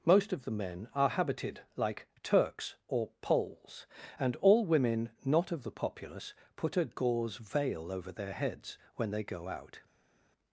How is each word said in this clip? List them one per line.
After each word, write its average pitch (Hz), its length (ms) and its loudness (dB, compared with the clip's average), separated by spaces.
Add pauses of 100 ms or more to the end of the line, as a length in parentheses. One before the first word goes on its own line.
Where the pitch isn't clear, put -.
Most 196 300 6
of 143 120 -6
the 117 60 -4
men 98 440 -4
are 139 140 4
habited 139 520 -2 (140)
like 110 320 -4 (160)
Turks - 520 2 (120)
or 117 240 -2 (100)
Poles, - 640 -2 (320)
and 127 200 0
all 214 280 6
women 120 460 2 (140)
not 156 260 2
of 147 120 -6
the 113 100 -8
populace - 600 -8 (220)
put - 220 -2
a 170 80 2
gauze 117 500 -2
veil 107 560 -2
over 92 220 -6
their 98 200 -6
heads - 460 -6 (160)
when 107 160 -2
they 104 140 -2
go 90 240 -8
out. 76 320 -10 (720)